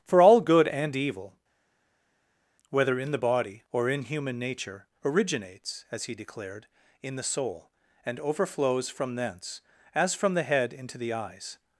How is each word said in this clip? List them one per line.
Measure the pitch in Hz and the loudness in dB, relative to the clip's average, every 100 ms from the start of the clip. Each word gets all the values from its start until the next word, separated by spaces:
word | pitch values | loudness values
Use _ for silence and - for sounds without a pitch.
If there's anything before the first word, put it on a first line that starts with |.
For | - 180 | 4 8
all | 180 233 | 10 10
good | 160 165 156 | 8 6 6
and | 139 151 | 0 -4
evil, | 135 143 95 98 _ _ _ _ _ _ _ _ _ _ _ _ _ _ | -2 -4 -6 -14 _ _ _ _ _ _ _ _ _ _ _ _ _ _
whether | 135 135 127 | 2 2 2
in | 139 | -2
the | |
body | 139 120 123 107 107 _ | 0 2 2 0 -10 _
or | 120 120 | -2 0
in | 143 | -2
human | 120 151 139 120 | -4 -6 -6 -6
nature, | 123 127 - 98 _ _ | -8 -8 -10 -14 _ _
originates, | 139 160 202 139 92 95 - - _ | 0 2 0 -4 -6 -14 -14 -14 _
as | 113 | -10
he | - | -10
declared, | 107 104 - 98 104 - _ _ _ | -10 -12 -12 -12 -12 -18 _ _ _
in | 135 | -10
the | 131 | -8
soul, | - - 127 82 - _ _ _ | -4 -4 -4 -6 -16 _ _ _
and | - 123 | -8 -4
overflows | 147 151 190 - 135 127 123 | -4 -2 -2 0 0 0 -4
from | - 131 | -6 -6
thence, | 123 120 90 - - _ _ _ | -4 -6 -6 -14 -16 _ _ _
as | 151 180 | 0 0
from | - 202 | 0 0
the | 175 | 0
head | 139 143 120 | 0 0 0
into | 139 127 127 | -4 -14 -8
the | 117 | -6
eyes. | 113 101 92 - - _ | -4 -8 -12 -16 -16 _